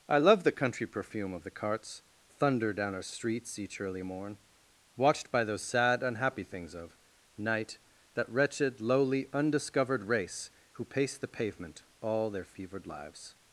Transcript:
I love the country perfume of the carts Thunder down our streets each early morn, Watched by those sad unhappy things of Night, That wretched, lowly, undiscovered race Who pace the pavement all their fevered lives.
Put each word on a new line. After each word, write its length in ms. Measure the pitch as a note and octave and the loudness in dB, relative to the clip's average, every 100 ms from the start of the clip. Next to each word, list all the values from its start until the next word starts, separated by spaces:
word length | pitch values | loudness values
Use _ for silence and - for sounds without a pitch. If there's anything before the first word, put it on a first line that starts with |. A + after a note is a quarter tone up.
| - | 4
I 80 | D3 | 6
love 260 | D#3+ G#3+ | 8 8
the 80 | D#3 | 6
country 360 | - C3 - A2+ | 2 -2 0 -4
perfume 460 | G#2 - A2 F#2+ | -4 -4 -4 -4
of 100 | F2+ | -4
the 80 | - | -8
carts 520 | - G#2+ G#2+ - - _ _ _ | -4 -2 -2 -4 -18 _ _ _
Thunder 420 | _ C#3+ B2+ A2 | _ 2 4 0
down 200 | G2+ G2+ | 0 -2
our 80 | F#2+ | -2
streets 580 | - - A#2 A2+ A2+ - | -8 -6 -2 -2 -6 -10
each 200 | G2 - | -10 -6
early 220 | G2 F#2 | -6 -6
morn, 360 | F#2 F#2 G2+ G#2 _ _ _ _ _ - | -6 -8 -10 -12 _ _ _ _ _ 2
Watched 360 | C#3 D#3 - | 4 4 0
by 120 | B2 | 0
those 180 | G#2+ G2+ | 0 -2
sad 420 | - A#2+ B2 B2 | 0 2 4 4
unhappy 400 | B2+ A2 C3 A2 | 0 0 -2 -2
things 300 | F#2 F#2 E2 | -8 -10 -10
of 240 | E2+ E2 - _ _ _ - | -12 -14 -18 _ _ _ -6
Night, 400 | G#2+ A2 A2 - _ _ _ | -2 -2 -4 -12 _ _ _
That 160 | - A2+ | -4 -2
wretched, 500 | A#2 C#3 - C#3 A#2 | 2 2 2 -2 0
lowly, 480 | A2 C3 C3 C3+ - | 2 4 4 2 -2
undiscovered 680 | C#3 D3+ D3 - C#3 B2+ C3 G2+ | 0 2 2 0 0 2 0 0
race 440 | A2+ F2 - - - _ | 0 0 -8 -14 -18 _
Who 100 | - | -12
pace 340 | A#2 - C#3 - | -4 0 -2 -2
the 100 | - | -10
pavement 560 | - A2 - E2+ - _ _ | -2 -4 -4 -14 -14 _ _
all 280 | A2 A2 A2 | -2 0 0
their 140 | G2+ | -4
fevered 420 | F2 - F#2 G2 F2 | -8 -12 -10 -10 -10
lives. 500 | D2+ D2+ - - - _ | -10 -12 -14 -18 -20 _